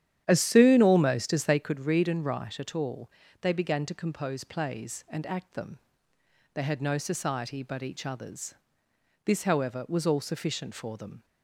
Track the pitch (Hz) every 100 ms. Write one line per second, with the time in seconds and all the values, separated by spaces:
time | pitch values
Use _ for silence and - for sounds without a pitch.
0 | _ _ - 175 - 233 247 262 202 185
1 | 139 127 - 156 147 147 - 139 139 160
2 | 175 170 143 123 117 - 139 165 139 117
3 | 117 _ - _ 180 175 170 147 147 180
4 | 170 151 139 135 - - 147 120 117 -
5 | - 156 151 185 - - - - _ _
6 | _ _ _ _ _ 151 139 143 143 147
7 | - 175 156 131 120 139 127 131 131 -
8 | 143 127 110 110 - _ _ _ _ _
9 | _ _ - 202 196 151 127 123 123 170
10 | 160 147 - 160 165 - 127 - 113 110
11 | 104 113 _ _